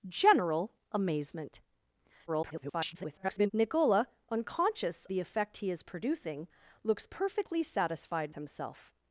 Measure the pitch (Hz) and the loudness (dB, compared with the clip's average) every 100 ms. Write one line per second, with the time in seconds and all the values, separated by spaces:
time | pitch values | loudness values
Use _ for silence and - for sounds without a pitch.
0 | 190 - 403 330 175 160 208 _ _ 208 | -8 4 6 6 4 0 -2 _ _ 0
1 | 190 151 147 165 143 - _ _ _ _ | 2 0 -2 -8 -10 -12 _ _ _ _
2 | _ _ - 156 165 160 - 170 - 165 | _ _ -4 -2 -2 -6 -6 -4 -6 -6
3 | 165 - 190 - 202 214 220 320 294 202 | -10 -6 -6 2 2 4 2 4 6 4
4 | 262 _ _ 226 233 - 370 427 175 - | 2 _ _ -4 -4 0 0 2 -4 -4
5 | - 190 175 220 208 - 196 175 - 170 | -4 -4 -2 -4 -4 -4 -4 -4 -8 -6
6 | 226 311 160 147 170 _ - _ 220 214 | -4 -4 -4 -8 -10 _ -20 _ -2 -2
7 | - - 392 - - 330 320 - 170 160 | -4 -4 -2 0 -2 -2 0 0 0 -2
8 | - 165 151 151 147 - 131 131 - _ | -4 -4 -4 -6 -10 -6 -8 -10 -20 _
9 | _ | _